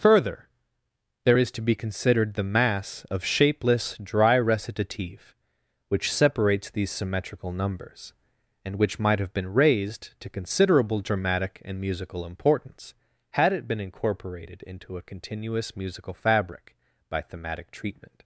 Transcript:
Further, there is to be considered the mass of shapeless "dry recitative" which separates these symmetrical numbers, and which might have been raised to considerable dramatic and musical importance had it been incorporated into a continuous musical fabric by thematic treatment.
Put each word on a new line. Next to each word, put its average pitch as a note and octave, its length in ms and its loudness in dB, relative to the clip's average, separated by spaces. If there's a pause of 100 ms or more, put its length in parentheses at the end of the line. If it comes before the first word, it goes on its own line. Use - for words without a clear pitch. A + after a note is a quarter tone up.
Further, F#3 480 4 (760)
there B2 140 6
is B2 140 2
to - 120 -8
be A2+ 120 2
considered A2 600 0
the G2 140 -4
mass G#2 600 -2
of F#2+ 140 -4
shapeless B2 720 0
"dry G#2+ 380 4
recitative" G#2+ 1000 -2 (540)
which - 260 -2
separates G#2 560 2
these G2+ 220 -4
symmetrical F#2+ 600 -6
numbers, F#2 600 -6 (500)
and G2 120 -6
which G2+ 240 2
might G#2+ 180 4
have G2 160 -6
been F#2+ 180 -4
raised G#2+ 680 2
to G2 100 -14
considerable A2 720 2
dramatic F#2+ 640 -2
and F#2+ 160 -8
musical F2+ 460 -4
importance - 680 -2 (360)
had E3 220 2
it E3+ 140 -6
been A2+ 140 -4
incorporated F#2 880 -6
into F#2 300 -12
a F2 100 -14
continuous A2 680 -6
musical F#2+ 380 -8
fabric G#2+ 640 0 (340)
by D#2+ 100 -2
thematic E2 520 -10
treatment. - 420 -10 (120)